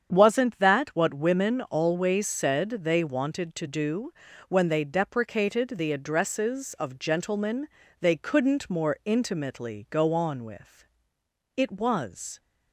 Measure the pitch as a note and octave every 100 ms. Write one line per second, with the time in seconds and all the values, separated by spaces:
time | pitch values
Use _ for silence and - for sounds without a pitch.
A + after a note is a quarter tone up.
0 | _ F3+ G3 G#3+ B3 - F#3+ G3 D4+ -
1 | D#3+ C#3+ D#3+ F3+ G3+ B3+ - D#3 E3 F3
2 | F#3 F#3+ G#3 - C#3+ C#3 G#3 A#3 D#3+ E3+
3 | D#3+ B2+ C#3+ D#3+ E3+ - D#3 D3+ D3+ E3+
4 | C#4+ _ - - - F#3 F3 D#3 D3 E3+
5 | G3+ B3 A#3 A3+ G3+ A#3 B3+ G3+ D#3+ C#3+
6 | C#3+ D#3 G3 - G#3+ C4+ C4+ - D3+ C3
7 | - D#3+ F3 G#3 G#3 A#3+ D4+ _ _ _
8 | F3 F3 - D4 C4 C#4 - E3+ D#3 C#3
9 | G#3 A3+ A#3+ E3+ C#3 - A#2+ G#2+ - D#3
10 | D#3+ E3 E3 C3 A2+ G2+ - _ _ _
11 | _ _ _ _ _ - C4 F#3+ A#3+ G#3
12 | A2 - - - _ _ _